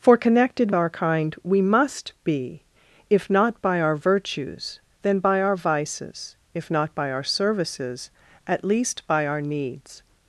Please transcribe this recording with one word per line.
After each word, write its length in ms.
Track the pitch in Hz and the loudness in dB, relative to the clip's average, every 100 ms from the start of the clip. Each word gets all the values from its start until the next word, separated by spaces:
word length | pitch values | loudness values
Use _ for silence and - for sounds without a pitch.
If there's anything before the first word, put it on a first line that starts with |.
For 160 | - 233 | 6 6
connected 540 | 240 233 254 - 226 | 6 4 2 0 0
our 160 | 185 170 | 2 0
kind 480 | - 165 160 156 - | 0 0 0 -2 -4
we 180 | 175 196 | 0 2
must 540 | 190 220 277 - - _ | 4 4 2 -2 -14 _
be; 400 | - 147 123 165 _ _ _ _ _ | -4 -4 -6 -12 _ _ _ _ _
if 180 | 202 - | 0 4
not 320 | 196 226 - | 2 2 0
by 220 | 190 175 | -2 0
our 160 | 156 151 | 0 0
virtues, 800 | 175 196 - - 127 80 - - _ _ | 2 0 -2 -8 -8 -10 -14 -16 _ _
then 160 | 202 196 | -2 0
by 240 | 190 190 | 2 0
our 140 | 196 190 | 0 0
vices, 800 | 170 151 151 - - - - _ _ | 0 -2 -2 -10 -12 -14 -18 _ _
if 160 | 170 - | -12 -4
not 240 | 160 156 | -2 -2
by 160 | - 143 | -4 -4
our 140 | 131 | -4
services, 840 | 139 - 202 214 165 - 127 123 - _ _ _ - | -6 -2 -2 -2 -4 -6 -10 -10 -16 _ _ _ -6
at 180 | 180 | -4
least 420 | 190 226 247 - - | 0 0 -2 -6 -2
by 200 | 156 147 | -2 0
our 160 | 151 | -4
needs. 600 | 147 147 135 135 - - _ _ | -4 -4 -6 -8 -18 -20 _ _